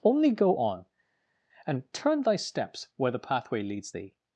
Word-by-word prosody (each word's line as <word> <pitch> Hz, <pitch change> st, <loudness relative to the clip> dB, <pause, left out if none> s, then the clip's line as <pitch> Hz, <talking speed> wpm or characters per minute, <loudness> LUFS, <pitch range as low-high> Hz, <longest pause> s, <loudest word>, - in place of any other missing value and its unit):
Only 290 Hz, +7 st, +6 dB
go 205 Hz, -5 st, +4 dB
on, 95 Hz, -1 st, -1 dB, 0.8 s
and 130 Hz, 0 st, -4 dB
turn 295 Hz, 0 st, +2 dB
thy 220 Hz, -6 st, +4 dB
steps -, -, -5 dB
where -, -, +2 dB
the -, -, -4 dB
pathway 105 Hz, -, -2 dB
leads 100 Hz, 0 st, -7 dB
thee.' 95 Hz, -1 st, -12 dB
180 Hz, 165 wpm, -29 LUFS, -, 0.8 s, Only